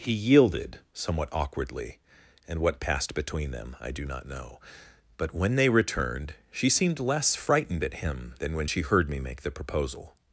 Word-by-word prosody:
He 120 - -1
yielded 120 +3 +5
somewhat 75 -4 -3
awkwardly, - - -5 0.5
and 85 -2 -6
what 85 - +1
passed - - -1
between 75 -4 -4
them 60 0 -11
I 65 +1 -8
do 70 - -8
not 65 -2 -9
know. 65 -3 -12 0.6
But - - -4
when 100 +8 0
they 135 0 +7
returned, 75 - +1 0.2
she 130 - +2
seemed 170 +2 +4
less 135 +3 +3
frightened 145 - +1
at - - -4
him 60 -5 -6
than 80 - -4
when 75 -1 -2
she 75 - -1
heard 75 - +3
me 70 -2 -5
make 65 -1 -9
the - - -5
proposal. - - -6
80 Hz, 180 wpm, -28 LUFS, -, 0.6 s, they